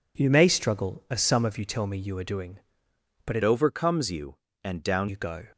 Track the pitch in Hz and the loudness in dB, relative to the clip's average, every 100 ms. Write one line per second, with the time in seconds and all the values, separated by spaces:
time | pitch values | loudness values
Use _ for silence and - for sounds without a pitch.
0 | _ - 139 143 175 - - 104 98 - | _ -2 4 6 6 4 -2 -2 -6 -8
1 | _ 117 - 120 117 104 101 120 101 98 | _ -4 2 2 0 -4 -6 -4 -4 -4
2 | 98 92 90 98 90 95 _ _ _ _ | -6 -8 -6 -6 -8 -16 _ _ _ _
3 | _ _ - 113 104 120 147 - 170 170 | _ _ -6 0 2 4 2 2 0 0
4 | 110 82 71 - _ _ 98 90 78 92 | -2 -6 -8 -16 _ _ -8 -4 -2 0
5 | 101 98 87 82 107 | -2 -6 -8 -10 -14